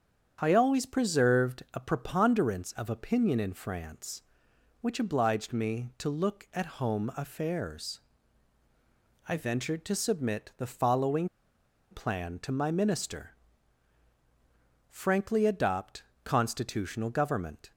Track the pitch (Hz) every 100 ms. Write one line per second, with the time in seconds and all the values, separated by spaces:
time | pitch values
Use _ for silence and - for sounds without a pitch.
0 | _ _ _ - 156 202 262 269 - 262
1 | 226 156 123 123 127 127 - - - 147
2 | - 180 226 220 135 92 90 - 113 110
3 | - 247 220 120 98 90 - 90 80 78
4 | - - _ _ _ _ _ _ 233 233
5 | 214 143 113 110 - 117 110 113 123 _
6 | 151 147 196 202 - 175 170 - 120 107
7 | 107 - 143 - 156 175 90 76 - -
8 | _ _ _ _ _ _ _ _ _ _
9 | _ _ - 170 120 120 127 160 - 202
10 | - 185 123 107 - _ 123 - 123 127
11 | 135 151 175 _ _ _ _ _ _ -
12 | - 95 87 90 - 135 151 170 214 170
13 | - - 76 _ _ _ _ _ _ _
14 | _ _ _ _ _ _ _ _ _ -
15 | 190 190 202 220 214 196 104 92 - -
16 | _ _ - 131 113 - 120 110 92 -
17 | 113 117 147 120 82 80 -